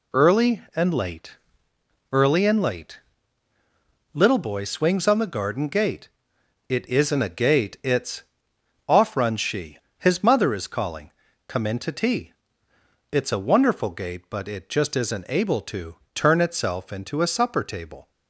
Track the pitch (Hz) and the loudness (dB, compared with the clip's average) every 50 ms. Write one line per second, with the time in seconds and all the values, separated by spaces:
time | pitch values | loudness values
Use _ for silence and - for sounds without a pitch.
0 | _ _ - 127 143 165 190 226 240 247 233 175 - - _ 160 175 185 170 123 | _ _ 2 6 6 6 6 6 4 2 0 -2 -6 -8 _ 0 0 2 2 0
1 | 95 90 85 80 - - - _ _ _ _ _ _ _ _ _ _ _ _ _ | -2 -2 -4 -8 -14 -20 -20 _ _ _ _ _ _ _ _ _ _ _ _ _
2 | _ _ - 135 135 139 151 180 202 208 214 220 185 123 95 85 78 - - - | _ _ 2 2 4 4 4 4 2 2 2 2 0 0 -2 -4 -10 -16 -20 -20
3 | _ _ _ _ _ _ _ _ _ _ _ _ _ _ _ _ _ _ _ _ | _ _ _ _ _ _ _ _ _ _ _ _ _ _ _ _ _ _ _ _
4 | _ _ _ 143 180 233 269 214 131 110 101 101 101 - - - 156 170 190 190 | _ _ _ 4 4 4 4 2 0 -4 -4 -4 -6 -6 -4 -2 0 0 0 2
5 | - 214 208 220 226 180 139 113 101 101 104 127 147 147 - 202 220 175 98 - | 2 2 2 2 0 -4 -4 -4 -2 -2 -2 -4 -6 -2 -2 0 0 0 -4 -6
6 | - _ _ _ _ _ _ _ _ _ _ _ _ _ 131 120 - - 123 139 | -14 _ _ _ _ _ _ _ _ _ _ _ _ _ -4 -4 -4 0 0 0
7 | 147 - 147 139 110 92 80 - 120 131 156 139 107 95 - _ - 131 127 120 | 2 2 0 -2 -2 -2 -2 0 2 2 4 2 0 -2 -8 _ -2 0 0 0
8 | - - - - - _ _ _ _ _ _ _ _ _ _ _ _ - 147 196 | -2 -6 -14 -14 -18 _ _ _ _ _ _ _ _ _ _ _ _ 4 4 4
9 | 220 - - 139 123 113 110 107 - - - 101 82 76 76 - _ _ _ _ | 4 4 2 0 0 0 0 -2 -4 -6 -6 -6 -10 -10 -16 -20 _ _ _ _
10 | - 180 180 - - 214 269 254 214 143 107 95 - - - 127 107 90 80 78 | 0 0 2 4 4 4 4 4 4 0 0 -2 -6 -6 -4 -4 -4 -4 -6 -8
11 | 76 78 _ _ _ _ _ _ _ - - 127 110 107 113 120 - 170 139 - | -14 -16 _ _ _ _ _ _ _ -4 -4 -2 -2 0 -2 -4 -4 -8 -4 -2
12 | - 240 240 156 80 - _ _ _ _ _ _ _ _ _ _ _ _ _ _ | -2 -2 -2 -4 -6 -12 _ _ _ _ _ _ _ _ _ _ _ _ _ _
13 | _ _ - 143 - - 113 101 95 113 175 247 269 254 - - - 101 82 - | _ _ -4 -2 -2 -2 -4 -4 2 2 4 4 4 2 0 0 -4 -6 -6 -6
14 | 98 87 87 87 _ _ - 104 95 101 104 95 - _ - 147 151 143 - 135 | -8 -8 -8 -10 _ _ -8 -8 -6 -6 -10 -10 -10 _ -2 -2 0 0 -2 -4
15 | 120 104 113 98 90 - 127 165 220 196 151 107 - - - 95 85 82 - _ | -2 -2 -6 -8 -6 -4 -4 -4 -2 -2 -2 -4 -4 -8 -10 -8 -8 -10 -14 _
16 | _ _ _ - - 151 160 170 170 170 - - - 98 90 92 - - 101 95 | _ _ _ 2 4 4 4 4 2 0 -2 -4 -2 -2 -2 -4 -8 -8 -10 -10
17 | 95 - - 147 170 170 - - 240 240 - 170 110 - - 90 82 80 135 135 | -8 -6 -2 -2 -2 -2 0 -2 -2 0 0 -4 -4 -4 -8 -10 -10 -12 -16 -18
18 | - _ _ _ _ | -18 _ _ _ _